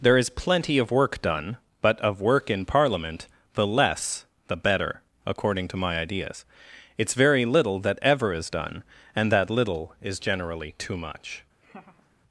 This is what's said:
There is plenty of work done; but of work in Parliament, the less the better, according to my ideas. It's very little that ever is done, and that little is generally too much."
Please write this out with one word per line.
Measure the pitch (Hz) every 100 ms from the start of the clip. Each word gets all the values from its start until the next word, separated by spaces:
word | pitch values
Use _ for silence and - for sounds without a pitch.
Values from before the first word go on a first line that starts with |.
There | 123 127
is | 120
plenty | - - 180 156 139
of | 113
work | 123 135 -
done; | 95 78 80 120 _ _
but | 107 110
of | 107 98
work | 101 135 -
in | 98
Parliament, | 95 143 147 92 80 80 - _ _
the | - 104
less | 117 120 - - - - _ _
the |
better, | 82 101 95 80 - _ _ -
according | 98 107 95 90
to | 95
my | 90 82
ideas. | 82 98 78 - - _ - - - -
It's | 110
very | 123 139 139
little | 120 151 117 95
that | 101 101
ever | 131 143 110
is | 82 80
done, | 85 78 80 - - -
and | 107 110
that | 104 90
little | 113 110 82 80 -
is | 101 92
generally | - 95 85 82 78 -
too | -
much." | 92 80 - - - _ _ _ 196 185 _ _ _ _